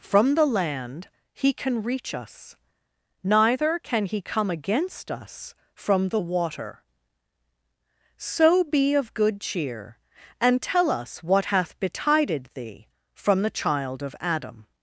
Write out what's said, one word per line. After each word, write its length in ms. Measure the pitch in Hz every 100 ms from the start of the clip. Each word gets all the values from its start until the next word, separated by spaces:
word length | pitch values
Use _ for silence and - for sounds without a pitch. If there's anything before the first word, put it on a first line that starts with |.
From 340 | - 202 254
the 120 | 285 302
land 600 | 226 165 139 123 143 - _ _
he 200 | - 269
can 300 | - 262 240
reach 320 | 214 254 -
us 400 | 131 110 - - - _ _ _ _ _ _
neither 540 | 185 214 220 247 302 339
can 300 | - 226 202
he 140 | 208
come 260 | - 220 202
against 600 | 165 143 226 359 - -
us 420 | 120 107 - - _ _
from 340 | - - 190 190
the 120 | 220
water. 640 | 175 175 170 - 110 - _ _ _ _ _ _ _ _ _ _ _ _ _ _
So 460 | - - 320 359
be 320 | 311 285 277
of 180 | 285 240
good 260 | - 214 202
cheer 600 | - 185 143 117 98 - _ _ - _
and 220 | 247 247
tell 260 | - 359 349
us 320 | 120 123 -
what 260 | 165 196 -
hath 320 | 196 175 _
betided 680 | 185 - - 311 262 151 131
thee 320 | - 117 101 - _ _
from 300 | - - 190
the 80 | 208
child 500 | - 175 143 135 131
of 140 | 139 -
Adam." 460 | 156 160 123 113 107 _